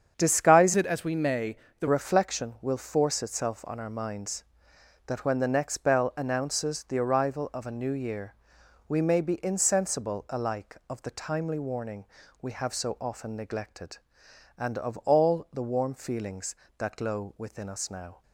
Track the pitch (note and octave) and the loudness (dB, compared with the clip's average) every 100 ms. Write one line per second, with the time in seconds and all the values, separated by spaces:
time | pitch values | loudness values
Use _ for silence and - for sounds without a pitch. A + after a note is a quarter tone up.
0 | _ - D#3+ - E3 D#3+ F#3 F3 F3+ E3 | _ 0 2 4 10 10 10 4 0 -2
1 | E3 D#3+ D3 B2+ A2 A2+ - _ D3 C#3 | -2 0 0 0 -2 -6 -18 _ 2 2
2 | - F#3 F#3+ - A#2 A#2 B2+ B2+ - D#3 | 4 4 4 -4 -6 -6 -4 -4 0 2
3 | D3 - A#2 - A#2 A2 - A2+ A2+ A2 | 2 0 -4 -2 -4 -4 -10 -10 -8 -6
4 | A2 G#2 G2+ - _ _ _ - - _ | -6 -6 -8 -10 _ _ _ -20 -20 _
5 | - B2+ C#3 C3 B2+ C3+ D3 - C#3+ C3 | -8 -2 0 2 4 2 0 0 4 4
6 | B2 - C3 B2+ C#3+ - D3+ D3+ - B2+ | 4 -2 -2 -2 0 -2 -2 -6 -4 -2
7 | B2 C3 C#3 C#3+ D3 C3 A#2+ A#2 C3 C#3 | 2 2 2 -2 -6 -6 -8 -6 -4 -4
8 | B2 G#2 G2+ _ _ _ - _ _ D#3 | -4 -6 -8 _ _ _ -20 _ _ 0
9 | D#3+ E3+ D#3+ F3 F#3 F#3+ - G3 F#3+ - | 4 2 2 -2 -2 0 2 2 0 -4
10 | G#2+ G2+ - B2+ A#2 G#2+ - - - C3 | -4 -6 -6 -4 -2 -4 -10 -20 -14 -10
11 | - - - D#3 E3 D#3 C#3 B2 A2+ G#2 | -10 -10 -4 -4 -2 -4 -4 -4 -6 -10
12 | G2 - - _ B2+ - B2+ - A#2+ - | -14 -20 -20 _ -10 -6 -6 -4 -4 -4
13 | B2 A2+ A2 A2 A2 A2 G#2+ - F2 - | -6 -6 -10 -8 -6 -6 -6 -14 -16 -16
14 | _ _ - - - - A#2+ A2 B2 A#2 | _ _ -20 -20 -20 -6 -4 -4 -6 -4
15 | - D3+ D#3+ E3+ - C#3 A#2+ B2 C3 C3 | 4 6 6 2 -4 -6 -2 0 -2 -4
16 | - A#2 G#2 F#2+ - - _ _ G#2+ - | -6 -4 -4 -8 -12 -14 _ _ -6 -4
17 | A2+ G#2 G2+ - A2 - G2 G2 - F#2+ | -4 -4 -6 -12 -12 -10 -10 -8 -8 -8
18 | F2 F#2 _ | -12 -18 _